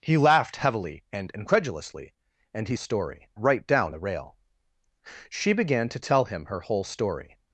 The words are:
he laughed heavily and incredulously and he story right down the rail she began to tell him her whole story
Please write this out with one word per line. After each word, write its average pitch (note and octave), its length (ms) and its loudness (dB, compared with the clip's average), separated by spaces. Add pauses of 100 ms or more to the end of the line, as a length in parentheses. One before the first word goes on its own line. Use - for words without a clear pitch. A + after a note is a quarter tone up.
he D#3+ 160 2
laughed D3 380 6
heavily G2+ 560 -2
and G2 240 -8
incredulously G#2 760 -2 (400)
and A2 140 -4
he B2+ 80 -2
story F2 600 -4
right A2+ 300 2
down A#2+ 260 2
the E2 100 -12
rail F2 380 -6 (920)
she - 220 0
began C#3+ 380 2
to B2+ 100 -8
tell C3+ 240 2
him E2 220 -6
her F#2 140 -6
whole G2 240 -2
story F2 540 -6 (160)